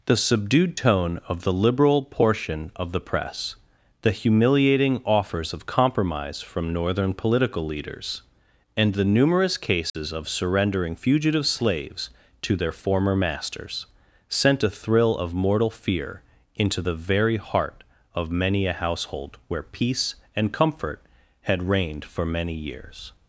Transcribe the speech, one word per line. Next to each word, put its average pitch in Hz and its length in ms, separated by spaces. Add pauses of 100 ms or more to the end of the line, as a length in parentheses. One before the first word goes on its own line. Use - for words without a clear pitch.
The 123 100
subdued 131 600
tone 90 500
of 87 160
the 95 80
liberal 127 520
portion 95 760
of 87 160
the 90 80
press, - 560 (440)
the 104 120
humiliating 131 920
offers 98 480
of 80 120
compromise 90 760
from 85 300
Northern 90 420
political 113 520
leaders, - 560 (560)
and 107 160
the 98 100
numerous 160 540
cases 80 560
of 80 160
surrendering 92 680
fugitive 151 540
slaves - 640 (320)
to 104 120
their 82 180
former 98 440
masters, - 720 (420)
sent 139 340
a 107 60
thrill 113 480
of 87 160
mortal 101 380
fear 87 500 (340)
into 98 280
the 87 140
very 98 420
heart - 480 (280)
of 85 160
many 92 380
a 87 60
household 80 640 (100)
where 78 160
peace - 520 (200)
and 107 160
comfort 151 540 (380)
had 90 260
reigned 82 340
for - 220
many 85 280
years. - 600 (160)